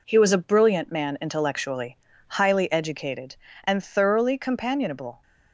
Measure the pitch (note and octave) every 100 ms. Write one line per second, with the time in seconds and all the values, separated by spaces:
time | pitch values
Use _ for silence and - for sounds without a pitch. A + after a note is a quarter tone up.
0 | - A3 G3+ F#3+ - G#3 A3 F#3 - E3
1 | C#3+ C#3+ D#3+ D#3 D3 C3+ - B2+ A#2+ -
2 | _ _ _ - G3 G3 F3+ D#3+ D#3+ C#3+
3 | D3 C3 C3 - - - - G3 - G#3
4 | G3 G#3+ B3 C4+ C4 B3 A#3+ C#4 G#3+ -
5 | B2+ - _ _ _